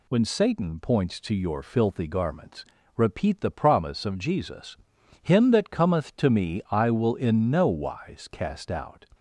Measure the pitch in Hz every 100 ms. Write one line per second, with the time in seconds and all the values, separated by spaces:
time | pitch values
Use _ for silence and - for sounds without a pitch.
0 | _ 123 110 - 220 117 85 82 - 117
1 | 87 - - 101 90 71 - 123 107 -
2 | 82 92 85 76 - - - _ _ -
3 | 113 - 202 196 107 - 147 123 78 -
4 | 104 95 117 180 - - - - _ _
5 | _ _ - 190 254 226 202 - 175 170
6 | - - 139 110 87 92 - 104 117 113
7 | 113 - 127 113 113 156 165 80 69 57
8 | - - - - 80 76 - 80 62 -
9 | _ _